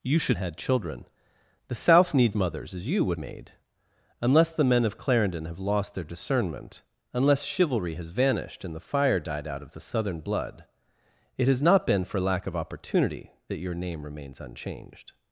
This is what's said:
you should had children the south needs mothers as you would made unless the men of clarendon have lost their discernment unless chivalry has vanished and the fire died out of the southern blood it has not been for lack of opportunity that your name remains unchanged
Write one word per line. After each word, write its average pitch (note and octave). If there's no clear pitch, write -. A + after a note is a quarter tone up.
you C3+
should B2+
had F2
children F#2
the A#2+
south F3
needs A#2+
mothers E2+
as F#2
you F3+
would F2+
made A#1
unless D3
the D#3
men B2
of G#2
clarendon G2
have E2+
lost G2+
their F2
discernment E2+
unless C3+
chivalry A2
has E2
vanished G#2+
and F2
the D#2+
fire C#3
died D2+
out C#2+
of C#2
the -
southern G2+
blood D2+
it B2+
has C3
not F3
been G2
for F#2+
lack F#2
of E2+
opportunity E2
that F#2+
your F2
name F2
remains D2
unchanged A#1+